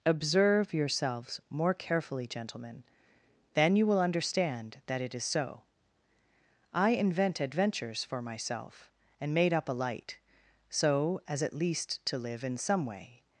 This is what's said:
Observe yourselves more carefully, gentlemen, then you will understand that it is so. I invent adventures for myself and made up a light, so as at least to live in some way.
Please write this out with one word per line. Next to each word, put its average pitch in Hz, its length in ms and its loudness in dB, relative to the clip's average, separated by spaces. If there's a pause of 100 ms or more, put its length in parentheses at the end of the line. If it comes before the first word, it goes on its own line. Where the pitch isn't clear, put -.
Observe 180 680 4
yourselves 135 640 -2 (100)
more 165 260 0
carefully, 143 500 -2
gentlemen, 117 580 -10 (680)
then 160 220 6
you 214 100 6
will 208 140 4
understand 165 760 0 (100)
that 131 140 -2
it 127 120 -6
is 120 100 -6
so. - 380 -4 (1120)
I 196 180 4
invent 190 480 2
adventures 139 640 -2
for 127 180 -6
myself 113 680 -8 (300)
and 147 140 -2
made 170 200 6
up 160 160 0
a 135 40 -2
light, 123 440 -4 (520)
so 151 580 0
as 147 160 -2
at - 100 -2
least - 520 -4
to - 120 -2
live 117 260 -6
in 127 140 -4
some 185 280 0
way. 98 360 -10 (180)